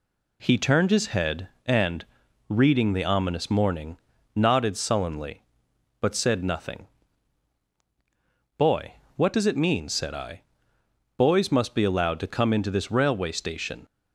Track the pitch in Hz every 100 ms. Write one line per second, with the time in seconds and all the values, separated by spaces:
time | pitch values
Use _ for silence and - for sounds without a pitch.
0 | _ _ _ _ - 123 - 147 185 208
1 | 214 101 80 78 98 _ - 120 92 85
2 | - _ _ _ _ 110 139 127 110 95
3 | 85 98 92 85 - 104 104 82 78 85
4 | _ _ _ - 113 127 113 92 - 107
5 | 87 76 73 - _ _ _ _ _ _
6 | 104 - 123 104 90 82 - - - _
7 | _ _ _ _ _ _ _ _ _ _
8 | _ _ _ _ _ - 151 90 - -
9 | _ - 175 - 107 135 170 117 76 -
10 | 73 73 64 - _ _ _ _ _ _
11 | _ - 131 185 196 131 120 - 101 92
12 | 85 80 92 - 117 110 101 95 - 117
13 | 143 110 85 - 87 80 - - - _
14 | _